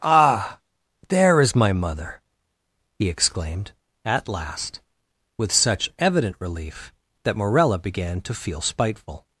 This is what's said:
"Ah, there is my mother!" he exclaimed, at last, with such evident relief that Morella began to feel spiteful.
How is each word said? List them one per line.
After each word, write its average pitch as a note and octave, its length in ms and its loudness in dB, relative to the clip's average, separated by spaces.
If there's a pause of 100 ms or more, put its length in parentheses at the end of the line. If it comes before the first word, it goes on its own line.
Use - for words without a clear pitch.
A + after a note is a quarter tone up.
"Ah, D3+ 560 4 (500)
there F#3 300 6
is C3+ 160 2
my G#2+ 180 6
mother!" E2 480 -4 (760)
he G#2 100 0
exclaimed, E2+ 640 -4 (320)
at A2+ 240 -2
last, E2 540 -10 (560)
with G#2+ 140 -2
such - 480 0
evident D#3+ 400 0
relief E2 520 -10 (320)
that A2 140 -2
Morella A2 400 2
began F2+ 440 -6
to - 120 -10
feel D#2+ 280 -8
spiteful. - 640 -6 (160)